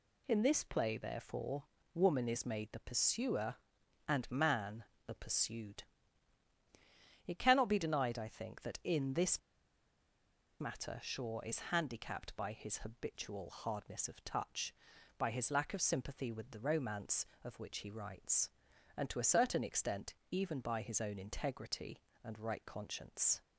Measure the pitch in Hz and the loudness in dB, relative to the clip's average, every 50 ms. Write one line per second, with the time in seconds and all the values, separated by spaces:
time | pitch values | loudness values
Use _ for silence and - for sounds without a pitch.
0 | _ _ _ _ _ - 240 208 214 277 302 - - - - 165 120 113 110 117 | _ _ _ _ _ 2 4 6 6 6 6 4 0 0 0 2 2 2 0 -2
1 | - 113 117 117 - - - 117 117 117 135 143 - _ _ _ _ _ _ 165 | -4 -4 -4 -6 -6 -4 -4 -4 -2 -2 -2 -4 -4 _ _ _ _ _ _ 6
2 | 185 190 151 131 120 120 117 - - 123 113 107 110 - - 117 _ - 123 - | 6 6 6 6 2 2 0 0 0 -2 -2 -2 -2 -4 -8 -10 _ -2 0 2
3 | - - - - 247 269 165 107 107 113 - - _ _ _ _ _ _ _ _ | 2 2 2 2 0 0 2 0 0 -2 -4 -8 _ _ _ _ _ _ _ _
4 | _ - 147 135 123 - 123 135 156 156 135 113 101 101 107 117 113 _ _ _ | _ 0 0 0 0 0 0 2 4 4 4 2 0 -4 -6 -8 -12 _ _ _
5 | _ - 113 _ - - - - - - 113 117 107 101 101 - - _ _ _ | _ -12 -10 _ -6 -4 0 0 0 0 -2 -6 -6 -6 -10 -12 -16 _ _ _
6 | _ _ _ _ _ _ _ _ _ _ _ _ _ _ - - - - - - | _ _ _ _ _ _ _ _ _ _ _ _ _ _ -20 -20 -20 -20 -20 -20
7 | - - - - _ - 175 _ - 262 254 277 254 190 208 196 170 156 156 143 | -20 -20 -20 -14 _ -8 -6 _ 8 8 8 8 8 6 4 2 4 4 4 4
8 | 131 120 117 120 110 107 - - 101 101 104 - - 117 - - - - 170 147 | 4 2 2 -2 -4 -6 -6 -8 -8 -8 -8 -6 -6 -6 -6 -4 0 2 2 4
9 | 135 135 135 160 180 220 - - _ _ _ _ _ _ _ _ _ _ _ _ | 4 2 4 2 4 2 2 -2 _ _ _ _ _ _ _ _ _ _ _ _
10 | _ _ _ _ _ _ _ _ _ _ _ _ 147 117 - - - - - 123 | _ _ _ _ _ _ _ _ _ _ _ _ -6 -6 -6 -6 -6 -6 -6 -6
11 | - - - - 127 113 113 113 - - 117 - - - 180 170 165 123 120 110 | -6 -6 -4 -4 -4 -2 -4 -4 -4 -4 -6 -6 -4 0 0 2 2 0 -4 -6
12 | - - 101 - - - - - 104 101 107 - - 107 - - - 113 117 _ | -4 -6 -6 -6 -6 -8 -6 -4 -4 -4 -4 -6 -6 -6 -6 -4 -6 -8 -6 _
13 | - - _ - - - 104 98 90 - - - - 117 107 104 - - 92 - | -6 -6 _ -6 -8 -6 -6 -6 -6 -8 -10 -6 -2 -2 -2 -2 -4 -8 -6 -6
14 | - - 95 - _ - - 117 107 _ _ - - - _ _ - - - - | -6 -6 -8 -10 _ -2 -2 -2 -2 _ _ -6 -6 -6 _ _ -20 -20 -20 -20
15 | - - _ _ 135 117 110 127 120 - 147 143 147 - - 185 - - 170 139 | -20 -20 _ _ -2 0 0 -2 -2 2 2 2 2 0 -2 -2 2 2 2 0
16 | - - 131 - 139 120 113 110 107 - - 107 110 143 160 156 135 110 107 101 | 0 -4 -6 -4 -4 -2 -2 -4 -8 -8 -10 -2 0 2 2 2 2 0 -2 -4
17 | 92 - - - - - - _ - 120 - - 110 - - - - 104 104 110 | -2 -4 -4 -4 -4 -6 -12 _ -10 -10 -8 -8 -10 -8 -8 -8 -8 -6 -6 -6
18 | 104 101 95 - - - - - - - _ _ _ _ - - - - - - | -6 -6 -8 -10 -2 0 0 0 0 -2 _ _ _ _ -20 -20 -20 -10 -4 -4
19 | 143 - - 247 226 - 165 175 247 247 - - 120 - - - - 120 101 98 | -2 0 0 2 2 6 6 6 6 6 4 0 0 0 -2 -2 0 0 -2 -2
20 | - - - _ _ _ - 185 196 175 151 131 120 123 117 113 104 - 107 - | -4 -8 -14 _ _ _ 0 0 0 0 -2 -2 0 0 -2 0 -2 -2 -2 -2
21 | 113 104 104 101 98 104 - - - 143 123 - - - - - - 98 - - | -2 -2 -2 -4 -6 -4 -4 0 0 0 -2 -2 -6 -6 -6 -6 -6 -8 -8 -12
22 | _ _ _ _ - 117 107 107 107 113 107 - _ - - 107 104 - - - | _ _ _ _ -10 -8 -8 -4 -2 -2 -2 -2 _ -8 -8 -6 -6 -6 -8 -8
23 | - - _ - - - - - _ _ _ | -8 -10 _ 0 0 0 0 0 _ _ _